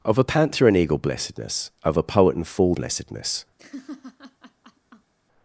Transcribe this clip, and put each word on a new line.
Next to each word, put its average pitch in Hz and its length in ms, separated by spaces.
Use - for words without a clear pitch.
Of 107 140
a 131 60
panther 147 440
and 101 120
eagle 76 200
blessedness! - 720
Of 80 140
a 78 60
poet 95 300
and 85 140
fool 90 260
blessedness! - 720